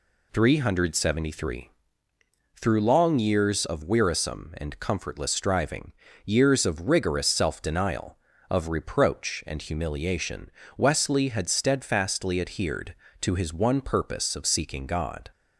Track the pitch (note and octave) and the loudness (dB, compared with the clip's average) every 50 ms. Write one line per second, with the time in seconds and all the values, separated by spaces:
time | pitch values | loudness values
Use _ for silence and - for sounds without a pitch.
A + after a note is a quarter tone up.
0 | _ _ _ _ _ _ - G#2+ A2 B2 D3+ D#3 B2+ A2+ F#2+ F2+ F2 E2+ D#2 - | _ _ _ _ _ _ 2 4 6 6 6 4 2 0 2 2 0 0 0 0
1 | - D#2+ D2+ D#2+ D#2+ D#2 D2 - D#2 C#2 A#1+ B1 - _ _ _ _ _ _ _ | 0 0 0 0 -2 -4 -4 -4 -6 -4 -6 -6 -10 _ _ _ _ _ _ _
2 | _ _ _ _ _ _ _ _ _ _ _ - - A#2 A2 A2 G#2 A2+ C3 E3 | _ _ _ _ _ _ _ _ _ _ _ -2 2 4 4 4 4 6 6 6
3 | E3+ E3 D#3+ B2+ G#2+ G#2+ G#2 G#2 G#2 G2+ G2+ - - - E2 D#2 D#2 D#2 A2 A#2 | 6 4 4 2 2 4 4 4 4 2 2 0 -2 -4 -6 -6 -2 2 2 4
4 | G#2+ F2+ D#2+ - - - A1+ G1+ G1+ - - - D2 D2 - - - - G#2+ F#2+ | 4 4 2 0 -2 -4 -6 -8 -12 -14 -10 -8 -8 -8 -8 -6 -4 -4 -4 -2
5 | - - C2 C#2+ C#2+ - - - - G2 F#2+ F2+ D2+ - - - - - _ _ | -4 -8 -8 -6 -4 -4 -4 -2 0 0 0 0 0 -2 -6 -12 -12 -16 _ _
6 | _ - - - _ G2 G#2 A#2+ C3+ C#3 C3+ B2 - G2 D#2+ D#2 F2 A2 E3 E3+ | _ -20 -20 -14 _ 2 4 6 6 6 6 4 2 0 -2 -2 0 2 2 2
7 | - F2+ C#2+ C#2+ C#2 - - - G2 D#2+ - - - D#2+ D#2 F2 G2 G2 C#2+ - | 2 0 -2 0 0 0 0 2 0 0 0 -2 -6 -2 0 0 0 0 -2 -4
8 | - - - _ _ _ _ _ _ _ G2 F#2 E2 E2 D#2+ D#2 - - - C#3 | -8 -12 -20 _ _ _ _ _ _ _ -2 -2 0 0 -2 -4 -4 -2 2 2
9 | C3+ F2 - - - - - - - - D2+ D2+ - - D#2+ D#2 E2+ D#2 D2+ C#2+ | 2 2 2 -2 -8 -10 -10 -10 -10 -8 -8 -8 -6 -6 -6 -4 -4 -4 -4 -4
10 | D#2 F2+ F#2 E2 - - A1+ G1+ G1+ - _ - - - - - G#2 C3+ D#3 - | -2 -2 -2 -2 -4 -6 -8 -10 -12 -16 _ -20 -20 -18 -4 2 2 2 2 2
11 | - - C#3+ C#3 C#3 C3+ A2 A2+ F2 E2 - - - C3+ C#3 C3+ - - A#2+ G2+ | 0 0 0 0 0 0 -2 -4 -4 -2 -2 0 0 0 0 -2 -2 -2 -2 0
12 | F#2+ F#2+ - - - F#2+ F2+ F2+ F2 - - - G2 D#2 B1 G1+ - - - _ | 0 -2 -4 -4 -2 -2 0 -2 -2 -4 -4 -4 -4 -2 -2 -6 -8 -12 -14 _
13 | _ - _ - - - F#2 F#2 F#2 D2+ E2 E2 G#2 A#2+ C3 C#3 - - - F#2+ | _ -20 _ -4 -2 -2 0 0 -2 -4 -2 -2 0 2 2 0 0 0 -2 -2
14 | D#2 - - - - - - D2 C#2 - - - D2+ - - C#2 C2+ E2+ F2 F2 | 0 -2 -6 -4 -4 -4 -4 -4 -2 -2 -2 -2 -2 -6 -8 -10 -6 -4 -2 -2
15 | D#2+ A1+ G1+ G1+ - - _ _ _ _ _ | -2 -4 -8 -12 -16 -20 _ _ _ _ _